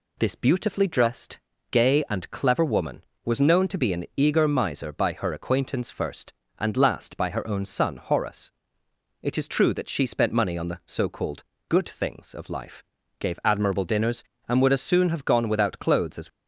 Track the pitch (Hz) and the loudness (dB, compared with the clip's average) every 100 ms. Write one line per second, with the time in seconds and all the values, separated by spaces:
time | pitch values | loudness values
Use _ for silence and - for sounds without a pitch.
0 | _ _ 110 - 120 180 202 - 196 131 | _ _ -2 2 2 2 0 0 0 2
1 | 117 - - - _ _ _ 117 123 143 | 0 0 -8 -10 _ _ _ 2 4 2
2 | - 101 - - 131 127 160 104 78 58 | 0 -4 -4 -2 2 2 2 2 0 -10
3 | _ _ - 117 143 180 190 170 120 87 | _ _ -2 2 4 4 2 0 0 0
4 | - - 147 151 151 143 95 73 78 - | -4 0 2 4 2 2 0 -2 -6 -2
5 | 95 85 95 78 - 131 131 123 123 - | -2 0 -4 -6 0 0 0 -4 -6 -4
6 | 78 - - _ _ _ 107 107 135 82 | -4 -4 -8 _ _ _ -2 2 2 2
7 | - - 90 101 - 101 98 - 120 - | -6 -2 -2 -2 -2 -2 -2 0 -2 -4
8 | - 139 64 - - _ _ _ _ _ | -2 -2 -2 -8 -12 _ _ _ _ _
9 | _ _ 143 156 139 - 175 95 - - | _ _ -4 -2 -2 2 2 2 -4 -2
10 | 131 - 123 117 98 85 85 80 - - | -2 0 0 2 0 -2 -4 -6 -6 -2
11 | 95 - 82 73 _ _ _ 175 175 - | -2 -2 -6 -6 _ _ _ 0 0 -6
12 | 80 - - - - 69 57 - _ _ | -6 -6 -12 -10 -8 -8 -8 -18 _ _
13 | _ _ 95 85 110 104 104 95 87 107 | _ _ -4 0 0 2 2 0 0 0
14 | 113 120 - _ - 123 131 131 - 180 | 0 -2 -6 _ 0 2 4 2 2 2
15 | 180 160 - 120 113 104 101 - - 135 | 2 0 2 2 2 0 0 -2 0 0
16 | 82 - 80 _ | 0 -6 -12 _